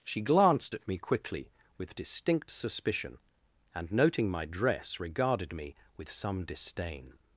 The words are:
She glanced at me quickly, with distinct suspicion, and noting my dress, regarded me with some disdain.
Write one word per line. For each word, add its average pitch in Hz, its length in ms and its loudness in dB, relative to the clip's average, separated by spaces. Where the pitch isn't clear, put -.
She - 180 -4
glanced 156 540 6
at - 140 -8
me 95 100 0
quickly, - 540 -2
with - 180 -8
distinct - 540 0
suspicion, - 680 -4
and 87 180 -6
noting 120 380 4
my 82 160 0
dress, 92 560 -2
regarded 95 520 0
me 76 240 -8
with - 140 -12
some 95 340 -2
disdain. 78 760 -8